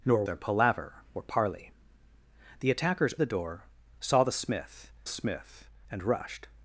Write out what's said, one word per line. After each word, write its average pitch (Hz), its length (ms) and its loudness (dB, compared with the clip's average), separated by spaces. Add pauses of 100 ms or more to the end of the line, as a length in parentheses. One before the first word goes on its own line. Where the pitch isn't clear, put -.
Nor 113 200 4
there 92 120 -2
palaver 110 640 0 (120)
or - 80 -8
parley. 101 500 -2 (880)
The 131 100 2
attackers 147 460 0
the 156 100 2
door, 87 420 -6 (320)
saw 131 240 4
the 127 80 2
smith - 600 -6 (140)
smith, - 640 -8 (220)
and 95 120 -6
rushed. - 440 -4 (180)